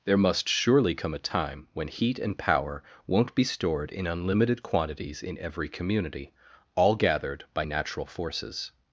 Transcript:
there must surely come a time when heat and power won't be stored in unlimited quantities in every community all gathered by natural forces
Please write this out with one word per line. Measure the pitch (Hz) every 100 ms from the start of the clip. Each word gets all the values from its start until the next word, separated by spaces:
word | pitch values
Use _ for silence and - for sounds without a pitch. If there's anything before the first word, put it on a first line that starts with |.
there | - 101
must | 95 85 -
surely | - - 139 101
come | 85 82
a | 78
time | - 92 73 71 -
when | 80 78
heat | - 120 -
and | - -
power | - 76 73 71 - -
won't | - 95 120
be | -
stored | 131 - - 117 147
in | - 87
unlimited | 85 110 101 117 123
quantities | - 85 78 73 73 73
in | - -
every | 85 78 71
community | - 90 107 76 67 69 _ - - _
all | - 95
gathered | 110 92 76 71 71 -
by | -
natural | 78 76 - -
forces | 71 - 82 - - - - _ _